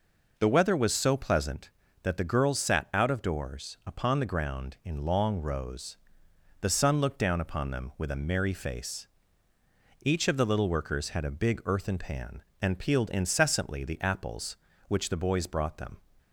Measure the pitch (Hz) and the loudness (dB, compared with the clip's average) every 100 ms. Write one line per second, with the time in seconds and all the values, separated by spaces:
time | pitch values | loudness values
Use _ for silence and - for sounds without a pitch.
0 | _ _ _ _ 107 135 190 170 110 - | _ _ _ _ 4 6 4 4 2 2
1 | 135 135 - 82 73 71 - _ _ _ | 2 0 2 2 2 -6 -10 _ _ _
2 | 95 87 87 120 139 135 - 87 - 98 | -2 -2 2 2 2 0 2 2 2 0
3 | 123 131 92 78 65 69 - - - - | 2 0 -2 -2 -4 -8 -12 -12 -12 -4
4 | 120 139 113 87 73 65 65 - 87 73 | 0 0 0 0 -2 -4 -8 -10 -8 -4
5 | 76 92 107 98 76 69 62 65 - - | 0 2 2 0 -2 -4 -6 -10 -12 -16
6 | - - - - - - 98 - 143 147 | -20 -20 -20 -20 -20 -4 0 4 4 4
7 | 139 - 95 87 82 78 67 65 65 - | 0 0 0 0 -2 -4 -4 -6 -8 -6
8 | 78 69 76 92 98 92 - 62 - - | -4 -2 0 0 0 -2 -6 -6 -8 -10
9 | - _ _ _ _ _ _ _ _ _ | -14 _ _ _ _ _ _ _ _ _
10 | 139 165 - 135 113 107 101 82 - 73 | 0 2 2 2 4 4 4 2 0 -4
11 | - 87 73 71 117 107 - 98 - 92 | -2 -2 -2 0 0 0 0 -2 0 -4
12 | - 67 62 65 _ _ 98 92 - 139 | -4 -6 -8 -14 _ _ 0 0 2 2
13 | 110 98 90 - 156 - - 71 67 80 | 2 0 0 2 2 2 -2 -6 -6 -2
14 | 95 95 64 57 - - _ _ - 98 | -2 -2 -6 -8 -10 -12 _ _ -2 -2
15 | - 87 92 92 82 80 78 - - - | 0 -2 0 0 0 -2 -2 -4 -12 -14
16 | _ _ _ | _ _ _